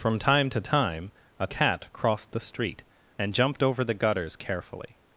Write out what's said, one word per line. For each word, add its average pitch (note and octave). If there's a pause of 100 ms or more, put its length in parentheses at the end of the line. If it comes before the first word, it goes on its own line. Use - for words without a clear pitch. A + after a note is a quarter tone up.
From A2
time C#3
to A2+
time G2 (260)
a G2
cat G2
crossed -
the -
street - (340)
and G2+
jumped C#3
over C3
the A2+
gutters F#2+
carefully. - (180)